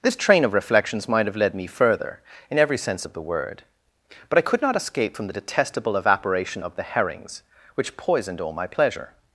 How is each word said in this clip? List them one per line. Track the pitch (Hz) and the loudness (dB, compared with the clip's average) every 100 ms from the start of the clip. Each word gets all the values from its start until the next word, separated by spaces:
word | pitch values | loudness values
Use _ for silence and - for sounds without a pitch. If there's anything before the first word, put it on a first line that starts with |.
This | 262 | 0
train | - - 185 | 0 4 6
of | 127 | 6
reflections | 101 - 110 - 110 - | 2 4 2 2 -8 0
might | 113 104 | 0 0
have | |
led | 104 101 | 0 0
me | 95 90 | 0 -10
further, | - 120 104 - - _ - _ | 2 2 2 -4 -12 _ -20 _
in | 151 | 2
every | 147 139 | 2 2
sense | - 95 | -4 -6
of | - | -8
the | - | -10
word; | 80 85 67 - _ _ _ _ _ - - | -4 -4 -4 -12 _ _ _ _ _ -20 2
but | 170 | 2
I | - | 2
could | - | 0
not | 277 226 | 0 -2
escape | - - 110 - | -4 -2 -4 -4
from | 101 | -8
the | |
detestable | 98 - - 135 - 117 98 | -8 -2 -2 0 -2 -2 0
evaporation | 98 95 98 92 92 101 | 4 2 2 -2 -2 -8
of | 87 | -8
the | 90 | -10
herrings, | 90 - 92 78 - - _ _ - | -4 -2 -2 -4 -14 -18 _ _ -10
which | - 135 | -6 -6
poisoned | - - 151 95 87 | -6 -2 -2 -2 -8
all | 80 | -8
my | 80 90 | -6 -6
pleasure. | - 139 - 62 _ _ | 0 0 0 -14 _ _